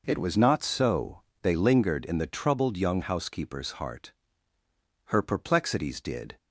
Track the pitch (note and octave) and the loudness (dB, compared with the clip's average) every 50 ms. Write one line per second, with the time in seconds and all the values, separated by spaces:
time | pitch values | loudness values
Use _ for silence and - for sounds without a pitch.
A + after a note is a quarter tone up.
0 | _ - B2+ - E2+ F2+ E2+ G#2 A#2 B2+ D3+ - - - - - C3+ A#2 F#2+ D2 | _ -2 -2 0 0 0 4 4 6 6 4 2 0 -6 -2 0 2 2 2 0
1 | A1 G1+ - - _ _ _ _ - F#2+ E2+ E2 F#2+ A#2+ C3 B2+ G#2+ F#2 D#2 C#2+ | -2 -4 -10 -16 _ _ _ _ 0 0 2 4 4 6 6 6 4 2 0 -2
2 | - - F2 D#2+ D#2+ - - - - D3 C#3+ C3 C3+ C3 G#2 F2 F#2+ F2+ F2+ F#2 | -2 -2 -2 -2 -2 -4 -6 -4 0 0 0 2 0 -2 0 0 0 0 0 0
3 | E2 - F#2 E2+ - - - - D2+ - - C#2 C#2 - - - C#2+ B1+ A#1+ - | -2 -2 -4 -4 -4 -6 -6 -8 -8 -6 -8 -8 -8 -10 -8 -8 -8 -8 -8 -12
4 | - - _ _ _ _ _ _ _ _ _ _ _ _ _ _ _ _ _ _ | -18 -20 _ _ _ _ _ _ _ _ _ _ _ _ _ _ _ _ _ _
5 | _ - - G#2+ G2 - G#2 F#2+ _ - E3+ E3+ - - - F2 D2+ C#2+ C2 - | _ 0 0 0 2 2 -4 -4 _ 2 0 2 2 0 -4 -2 -2 -4 -6 -6
6 | _ D#2+ B1 A#1+ A1 G#1+ - _ _ _ | _ -6 -6 -6 -8 -10 -16 _ _ _